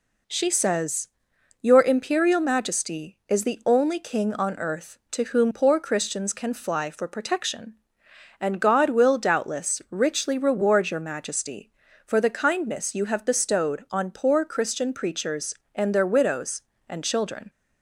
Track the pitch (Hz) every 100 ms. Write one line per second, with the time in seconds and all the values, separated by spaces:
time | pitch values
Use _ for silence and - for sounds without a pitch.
0 | _ _ _ - 349 - 196 170 160 -
1 | - _ _ _ _ _ 233 254 254 262
2 | - 302 339 349 311 254 - - - 160
3 | 156 _ _ 202 226 - - 247 294 339
4 | - 226 208 - 196 - 165 156 - -
5 | _ - 233 240 233 220 269 311 - 208
6 | - 202 196 - 233 240 - 165 151 -
7 | 170 220 220 370 - - 220 - _ _
8 | _ - - _ 196 190 214 247 294 233
9 | 247 269 196 160 - 151 - - - 180
10 | 285 - - 269 277 226 202 208 185 165
11 | 160 151 151 147 - 120 - _ _ _
12 | _ 220 226 226 285 359 262 147 - 196
13 | 208 220 220 247 - 196 156 143 - 190
14 | 185 - 262 302 311 - 220 - 254 254
15 | 185 165 165 151 - - _ - 202 202
16 | 185 240 233 131 - - _ _ _ 165
17 | - 233 214 - 208 _ _ _